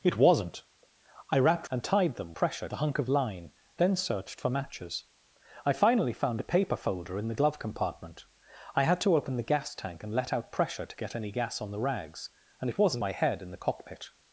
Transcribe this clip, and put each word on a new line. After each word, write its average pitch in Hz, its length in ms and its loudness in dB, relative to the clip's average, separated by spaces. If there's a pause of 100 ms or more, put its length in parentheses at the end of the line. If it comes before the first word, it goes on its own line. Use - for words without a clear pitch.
"It 175 140 4
wasn't. 117 460 4 (680)
I 147 60 4
wrapped 156 320 4
and 123 140 -2
tied 180 320 2
them 87 200 -8
pressure - 380 -2
a 98 100 -4
hunk 151 160 0
of 123 100 0
line, 113 440 0 (240)
then 190 180 4
searched - 460 -4
for 127 100 0
matches. 127 540 -6 (600)
I 143 80 4
finally 202 400 4
found 117 280 -2
a - 100 -8
paper 180 260 2
folder 90 400 -2
in 107 120 -2
the 113 60 -2
glove 147 260 2
compartment. 87 680 -6 (480)
I 139 80 4
had 170 200 2
to 185 120 4
open 135 220 0
the 120 60 -2
gas 147 320 0
tank 87 280 -10
and 107 100 -6
let 123 200 -2
out 120 200 -4
pressure 151 340 -2
to - 100 -16
get - 180 -6
any 110 160 -4
gas 117 300 -4
on 104 100 -6
the 104 100 -4
rags, 104 500 -4 (300)
and 127 80 -2
it - 100 -2
wasn't 131 260 2
my 98 140 -2
head 117 280 0
in 90 100 -10
the 90 60 -10
cockpit. - 520 -6 (240)